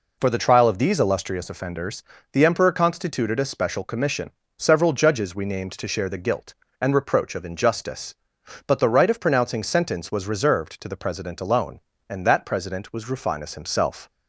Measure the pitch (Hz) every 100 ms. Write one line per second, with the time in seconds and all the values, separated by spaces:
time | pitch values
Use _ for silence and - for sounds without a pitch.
0 | _ _ 131 113 - 123 120 92 147 185
1 | 104 95 - 92 - - 92 85 90 -
2 | _ - _ 135 156 170 185 175 170 170
3 | 180 127 110 113 139 - 90 - - 117
4 | 139 - 80 _ _ _ - 156 170 135
5 | 151 127 95 92 101 95 95 - 104 -
6 | 95 92 92 101 - _ _ _ 131 139
7 | - 117 - 90 85 85 117 107 - 67
8 | - - _ _ - - - 139 120 120
9 | 185 226 175 135 120 117 101 170 170 90
10 | - 104 95 104 143 107 80 - 95 90
11 | 98 87 87 85 95 120 76 62 _ _
12 | _ 98 92 135 - 120 95 92 - 117
13 | 110 131 101 76 76 - 80 - 78 -
14 | - _